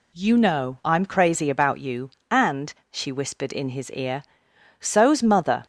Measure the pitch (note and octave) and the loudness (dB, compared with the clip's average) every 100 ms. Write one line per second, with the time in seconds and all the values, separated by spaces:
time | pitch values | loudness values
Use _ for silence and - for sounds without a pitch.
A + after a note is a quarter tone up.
0 | _ E3+ G3+ A#3+ G#3+ D3+ B2+ C3 D#3+ E3 | _ -4 2 4 4 2 -4 -6 -2 0
1 | F#3+ - F3 E3 D3 C#3 C#3+ - C#3 B2 | 0 2 2 2 -2 0 0 0 -8 -8
2 | C3 _ _ B3+ G#3 C#3 D3 - _ - | -10 _ _ 0 0 -2 -8 -14 _ -10
3 | C#3+ C3 C#3 - C3+ - C3+ B2+ B2+ - | -8 -6 -8 -6 -8 -6 -6 -6 -10 -8
4 | C3 C3+ _ _ _ _ _ _ - G#3 | -6 -6 _ _ _ _ _ _ 0 4
5 | B3 D4+ A3+ G3+ D3 A#2+ | 4 4 4 2 2 -2